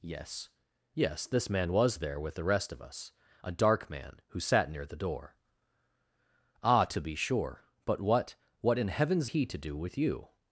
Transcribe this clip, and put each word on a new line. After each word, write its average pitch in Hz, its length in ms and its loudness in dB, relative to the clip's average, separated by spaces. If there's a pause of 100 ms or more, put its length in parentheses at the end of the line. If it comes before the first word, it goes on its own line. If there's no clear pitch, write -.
"Yes, - 480 -10 (440)
yes; 123 340 -2
this 123 220 0
man 92 220 0
was 113 260 4
there 73 220 -4
with 76 160 -6
the 85 80 -6
rest 98 280 0
of 62 100 -12
us. - 300 -14 (320)
A 92 80 -6
dark 107 380 4
man, 69 300 -10 (100)
who - 100 -8
sat 85 300 2
near 76 160 -6
the 78 100 -10
door" 80 400 -6 (1300)
"Ah, 113 220 6
to - 140 -4
be 78 160 -4
sure. 78 480 -2 (220)
But - 160 0
what 110 340 2 (260)
what 117 160 4
in 110 120 0
Heaven's 151 420 0
he 131 200 0
to - 120 -8
do 73 200 -6
with 85 200 -6
you? 135 320 -2 (220)